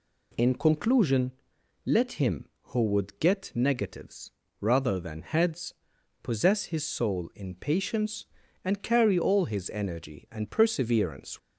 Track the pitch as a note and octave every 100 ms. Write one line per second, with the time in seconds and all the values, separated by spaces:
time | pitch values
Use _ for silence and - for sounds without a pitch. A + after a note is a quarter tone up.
0 | _ _ _ - B2 B2+ D#3 D#3 A3 C4
1 | D3 C3 B2+ - _ _ _ _ - E3
2 | E3 - B2+ D#2 - _ - B2 A2 G2+
3 | G2 _ E3 G3+ - A#2 C3+ B2+ G2 -
4 | - - - _ _ _ G#2 C3 C3 F#2+
5 | E2 D#2+ - D#3+ F3 D#3 - _ _ _
6 | _ _ - A2 E3+ G#3 - D#3 - -
7 | A2 F#2 E2+ - G2 F2+ - F3+ - G#3+
8 | G#3+ - - - _ _ F#3 G3+ - A#3+
9 | A3 F3+ F3+ G3+ C#3+ G#2 F2 G#2+ G2+ E2+
10 | D#2 D2+ _ A2 G#2+ - - - A#2 A#2
11 | F2+ C#2 - - _